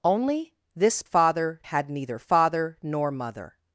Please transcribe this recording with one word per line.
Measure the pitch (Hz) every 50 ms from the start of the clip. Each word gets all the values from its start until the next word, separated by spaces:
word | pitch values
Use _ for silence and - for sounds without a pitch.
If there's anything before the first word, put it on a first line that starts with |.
| -
Only, | 175 196 220 254 277 294 311 320 _ _ _ _ _ _
this | 165 190 220 220 -
father | - _ - 175 165 160 160 165 165 160 160 160
had | - - 160 147 143 143
neither | 143 143 135 123 117 113
father | - _ 180 165 165 165 160 165 160 160 160 _ -
nor | 151 151 147 147 143
mother. | 139 131 123 117 104 104 90 76 _ _ _ _